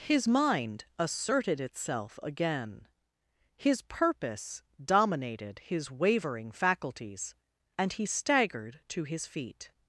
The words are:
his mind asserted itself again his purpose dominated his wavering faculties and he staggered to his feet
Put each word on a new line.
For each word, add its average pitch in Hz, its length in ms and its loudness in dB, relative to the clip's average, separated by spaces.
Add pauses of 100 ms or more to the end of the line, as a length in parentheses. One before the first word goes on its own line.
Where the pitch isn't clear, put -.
his 285 240 4
mind 226 600 2 (120)
asserted 170 640 0
itself 120 640 -4
again 143 640 -2 (680)
his 277 240 2
purpose - 800 -2 (200)
dominated 135 800 2
his 147 320 -4
wavering 135 600 0
faculties 127 840 -2 (420)
and 190 140 0
he 214 140 -4
staggered 160 840 0
to 170 160 -4
his 156 220 -6
feet - 460 -10 (160)